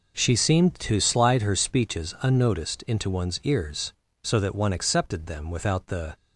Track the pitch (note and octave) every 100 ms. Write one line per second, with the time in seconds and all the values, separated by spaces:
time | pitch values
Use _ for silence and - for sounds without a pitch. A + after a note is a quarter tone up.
0 | _ - - A#2+ - D#3+ F3+ - - G#2+
1 | - A#2+ A#2+ B2+ G#2 F#2+ - C3+ A2+ -
2 | D#2+ - C3 C3 B2 F2+ - - - A2
3 | G2 F#2 F2+ - C#3+ C3+ D#2+ D2 - _
4 | _ _ - A2+ G2 G2 G#2 F2 - E3+
5 | - F2+ D#2+ D#2 E2 E2+ G#2+ F#2 - F2+
6 | D#2+ - _